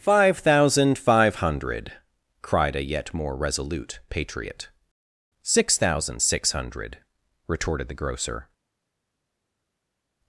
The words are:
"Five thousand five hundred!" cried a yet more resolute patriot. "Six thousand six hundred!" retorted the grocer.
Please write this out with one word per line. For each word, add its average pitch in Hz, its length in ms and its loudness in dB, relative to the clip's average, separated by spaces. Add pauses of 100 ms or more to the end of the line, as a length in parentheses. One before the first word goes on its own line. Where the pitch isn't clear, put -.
"Five 196 380 4
thousand 143 580 4
five 110 380 4
hundred!" 65 580 -4 (480)
cried 73 340 0
a 69 80 -4
yet 71 300 -6
more 76 220 -6
resolute 71 640 -6 (100)
patriot. - 600 -8 (720)
"Six - 340 2
thousand 71 460 -2
six - 320 0
hundred!" 60 460 -8 (480)
retorted 78 420 -4
the 71 40 -10
grocer. 64 540 -8 (1800)